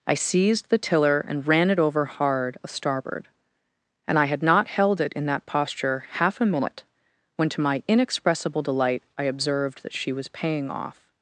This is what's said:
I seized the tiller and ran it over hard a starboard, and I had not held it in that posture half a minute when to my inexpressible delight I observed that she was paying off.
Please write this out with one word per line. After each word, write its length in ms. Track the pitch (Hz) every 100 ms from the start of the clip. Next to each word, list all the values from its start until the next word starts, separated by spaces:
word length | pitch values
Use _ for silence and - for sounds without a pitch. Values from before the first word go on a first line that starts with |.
| -
I 80 |
seized 540 | 147 - 185 196 220 -
the 80 | 226
tiller 420 | - 160 147 143 -
and 200 | 147 143
ran 220 | 160 180
it 100 | 185
over 260 | 151 151
hard 520 | 143 - 143 131 127 -
a 40 | -
starboard, 600 | - 143 135 - - - _ _ _ _ _ _ _ -
and 100 | 160
I 80 |
had 160 | 143 147
not 260 | 160 180 -
held 320 | - 196 185
it 140 | 147
in 120 | - 147
that 180 | 143
posture 600 | - 147 147 - 135 131 -
half 300 | - 175 -
a 40 |
minute 380 | 226 156 123 - _ _ _ _ _
when 140 | - 160
to 120 | -
my 220 | 143 139 -
inexpressible 760 | 226 254 - 180 165 165 151
delight 400 | 147 135 127 127 _ -
I 80 |
observed 580 | 143 135 143 139 139 -
that 120 | -
she 180 | - -
was 160 | 131 131
paying 420 | - 165 151 135
off. 380 | - 67 - _ _